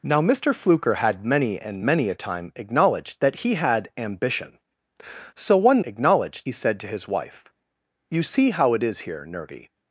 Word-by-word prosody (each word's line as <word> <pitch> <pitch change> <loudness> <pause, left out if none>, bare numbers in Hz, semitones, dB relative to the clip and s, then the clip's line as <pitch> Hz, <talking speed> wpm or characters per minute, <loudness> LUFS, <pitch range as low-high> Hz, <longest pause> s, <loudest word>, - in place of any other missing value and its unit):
Now 150 0 +2
Mister 255 - +2
Fluker 175 - +2
had 105 -2 -1
many 120 -5 0
and 105 -3 -9
many 150 -1 +2
a - - -2
time 90 -2 -8
acknowledged - - 0
that 135 -1 +1
he 240 -2 0
had 115 - 0
ambition; 105 -6 -3 0.8
so 205 -3 +3
one 245 +4 +6
acknowledged 110 - 0
he - - -4
said - - -1
to - - -9
his - - -7
wife: - - -6 0.6
"You 165 0 -1
see 265 - +3
how 140 - +3
it 115 - 0
is 110 -6 -2
here, 70 - -10
Nervy. 85 +1 -13
140 Hz, 175 wpm, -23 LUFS, -, 0.8 s, one